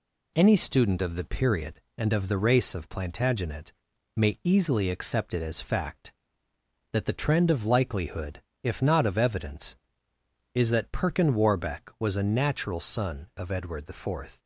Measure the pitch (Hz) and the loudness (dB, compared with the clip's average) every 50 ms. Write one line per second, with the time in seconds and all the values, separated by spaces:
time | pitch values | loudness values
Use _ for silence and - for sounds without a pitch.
0 | _ _ _ _ _ _ _ 160 180 214 220 - - - - 135 120 101 92 87 | _ _ _ _ _ _ _ 4 6 6 6 6 2 2 2 2 4 4 2 0
1 | 95 85 85 85 85 - - - 131 127 107 82 73 - - - _ _ _ - | 0 -2 -2 -6 -4 -4 -2 0 0 0 0 0 -2 -8 -12 -14 _ _ _ -2
2 | 113 107 110 104 95 92 101 95 101 117 127 127 - - - 90 82 - - 98 | 0 0 0 0 0 0 0 2 2 4 4 4 2 0 -6 -6 -8 -8 -8 -6
3 | 95 87 - - 123 127 123 104 90 80 73 76 78 - _ _ _ _ _ _ | -6 -6 -4 -2 -2 -2 0 -2 -4 -6 -6 -10 -12 -16 _ _ _ _ _ _
4 | _ _ _ 110 110 107 104 _ _ 175 185 202 175 - 131 107 98 92 90 - | _ _ _ 2 2 2 0 _ _ 4 4 4 4 2 2 0 0 0 -2 0
5 | - - - 113 - - - 85 80 80 78 - - - 117 98 78 73 - _ | 0 0 0 0 -2 -2 -4 -4 -4 -4 -6 -6 -4 -2 -4 -2 -2 -6 -10 _
6 | _ - _ _ _ _ _ _ _ _ _ _ _ _ _ _ _ _ - 110 | _ -20 _ _ _ _ _ _ _ _ _ _ _ _ _ _ _ _ -4 -2
7 | - - 101 - - - 151 170 175 165 160 123 101 107 120 127 131 - - 98 | -2 -2 -4 -2 0 2 2 4 4 4 2 2 2 2 2 2 2 0 -2 -4
8 | 87 - - 82 76 76 - - _ _ _ _ - 123 110 - 127 147 160 165 | -4 -4 -6 -6 -8 -8 -10 -14 _ _ _ _ -4 -4 -2 0 2 4 4 4
9 | 127 104 90 104 120 123 110 - - 71 73 - - - - _ _ _ _ _ | 2 2 2 2 0 0 0 -4 -8 -8 -10 -10 -10 -10 -10 _ _ _ _ _
10 | _ _ _ _ _ _ _ _ _ _ _ 123 123 113 117 113 107 - - - | _ _ _ _ _ _ _ _ _ _ _ 0 2 2 2 0 0 -2 -4 -2
11 | - 180 - - 170 151 123 107 107 107 104 87 - 82 71 - _ - _ _ | -2 0 2 2 2 2 4 4 4 4 4 2 -2 -6 -8 -8 _ -20 _ _
12 | 110 107 92 101 98 101 107 123 139 147 139 - - 110 90 82 - - - 117 | -4 -2 0 0 0 0 0 0 0 0 -2 -4 -4 -4 -4 -6 -6 -6 -4 -4
13 | 104 90 78 71 80 - _ - 92 90 98 92 87 85 82 73 73 - 78 - | -4 -4 -4 -8 -12 -14 _ -10 -6 -4 -4 -6 -4 -6 -8 -10 -10 -10 -14 -8
14 | - 104 90 71 67 - - _ _ | -6 -6 -6 -6 -8 -12 -18 _ _